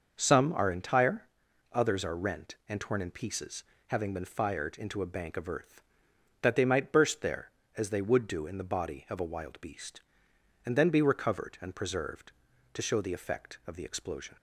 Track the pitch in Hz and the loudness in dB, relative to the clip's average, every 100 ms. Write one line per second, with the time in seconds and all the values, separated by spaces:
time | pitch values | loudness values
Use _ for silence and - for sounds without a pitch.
0 | _ - - 131 143 - 98 90 - 131 | _ -4 6 6 6 2 0 0 2 4
1 | 127 220 - _ _ _ _ 123 113 98 | 4 2 -12 _ _ _ _ 0 2 0
2 | 92 85 98 78 - - - 104 - 104 | -2 -2 -4 -4 -12 -20 -8 -8 -4 -4
3 | 87 - 110 - - - _ _ _ 120 | -4 -6 -8 -6 -8 -14 _ _ _ -4
4 | 104 95 92 - 104 90 76 - 107 104 | -2 -4 -6 -2 -2 0 -4 -6 -6 -4
5 | 90 92 82 92 80 78 - - _ _ | -4 -4 -6 -8 -6 -8 -10 -20 _ _
6 | _ _ _ _ 123 117 131 131 - 156 | _ _ _ _ 2 4 4 4 6 6
7 | 151 - 90 69 - _ _ - 104 101 | 6 2 -4 -4 -10 _ _ -4 -2 0
8 | 98 127 110 87 76 95 92 95 82 69 | 4 4 4 -4 -4 -8 -4 -2 -4 -8
9 | - 95 85 82 76 - 80 - - - | -10 -6 -4 -4 -8 -12 -16 -14 -16 -18
10 | _ _ _ _ _ _ - 123 170 156 | _ _ _ _ _ _ -2 4 6 6
11 | 143 - - 95 - - 90 - 92 92 | 4 2 0 -2 -6 -10 -12 -6 -4 -4
12 | 71 - - _ _ _ _ - - 113 | -6 -10 -20 _ _ _ _ -8 -2 -2
13 | 92 - - 82 - - - 85 76 - | -2 -6 -6 -8 -8 -16 -14 -12 -10 -10
14 | - 71 - - | -8 -10 -10 -16